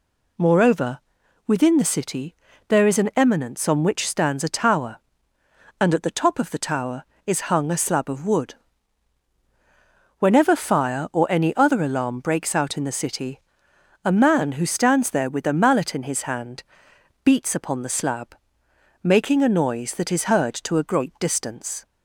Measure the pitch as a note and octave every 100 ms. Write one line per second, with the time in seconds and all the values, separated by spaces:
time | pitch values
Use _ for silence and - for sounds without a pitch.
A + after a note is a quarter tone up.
0 | _ _ _ - E3+ E3+ A#3+ G#3+ B2 C3
1 | _ _ _ _ - G#3+ D#4 E4 G3 -
2 | - C3 D3 _ _ _ _ G#3+ G#3 G#3
3 | G3+ - C4 F#3 A#2+ B2+ - D3+ E3 -
4 | - - D3+ C#3 D#3+ - A#3 F#3 A#2+ A2+
5 | _ _ _ _ _ _ - _ F#3 E3
6 | E3+ - F4 - F3 D3 - D3 B2+ B2+
7 | _ _ - F#3+ - E3+ D3 E3+ - D#3+
8 | C3+ C3+ F3+ G3 B2+ - _ _ _ _
9 | _ _ _ _ _ _ _ _ _ _
10 | _ _ F#3+ A#3+ D#4 E4 - E3+ B2+ C3
11 | D#3 E3+ E3 E3+ E3 G3 C#4+ B3 D3 C3
12 | B2 B2 D#3+ D#3+ - E3 C#3+ - C#3 -
13 | C#3 - C3 C3+ _ _ _ _ _ _
14 | G3 F#3+ C#4 D#4 C#3+ C3+ E3+ - B3 C4+
15 | B3 C#3+ C3 C#3 D3 D3 A#3 B3+ - D3+
16 | C3 C3+ - B2 A#2+ B2+ _ _ _ _
17 | _ _ - C4+ - E3 - C3 B2 -
18 | D3 A#2+ A#2+ - _ _ _ _ _ _
19 | F3+ G3+ G#3+ C#4 C4+ F#3 C3+ A#2 A#2+ -
20 | F3+ F3+ - G#3+ B2 - - D#3+ D3+ E3+
21 | B2+ _ E3+ - A#2 F#2+ - - _ _